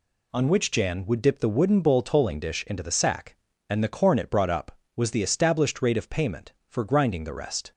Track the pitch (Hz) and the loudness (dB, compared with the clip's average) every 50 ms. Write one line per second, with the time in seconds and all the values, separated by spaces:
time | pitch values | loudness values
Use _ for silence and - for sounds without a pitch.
0 | _ _ _ _ _ _ - 123 127 139 180 208 - - - 123 101 92 85 92 | _ _ _ _ _ _ -2 0 2 2 2 2 0 0 -2 0 0 0 -2 -4
1 | 95 98 120 113 107 139 135 _ - 113 104 120 175 190 208 202 160 151 135 127 | -2 -2 -4 2 2 2 2 _ -2 0 2 2 2 4 2 4 4 4 2 2
2 | 123 - - 151 131 98 73 76 80 80 78 - - - - 78 78 85 - - | 2 2 2 2 2 2 -2 -4 -6 -6 -6 -6 -6 -6 -8 -8 -6 -4 -4 0
3 | - 139 92 - - - _ _ _ _ _ _ _ _ 104 107 110 107 - - | 0 -2 -2 -4 -10 -20 _ _ _ _ _ _ _ _ -2 -2 -2 -2 0 2
4 | 196 190 156 113 - - - 104 95 87 87 78 - - - _ _ _ _ - | 4 4 4 2 0 0 0 2 2 2 0 -2 -4 -8 -20 _ _ _ _ -4
5 | 120 110 - 113 98 - - - 170 160 165 156 151 - - - 131 120 117 107 | -4 -2 0 -2 -2 -2 0 2 2 2 4 2 0 0 0 0 0 0 0 0
6 | - _ - 156 156 117 82 69 - - _ _ _ _ - 127 110 95 131 147 | -4 _ -4 -4 -2 -4 -4 -8 -14 -20 _ _ _ _ -6 -6 -2 0 2 2
7 | 143 120 92 82 78 80 67 67 69 - - - - - _ | 2 0 -2 -4 -8 -8 -8 -10 -10 -8 -10 -10 -10 -10 _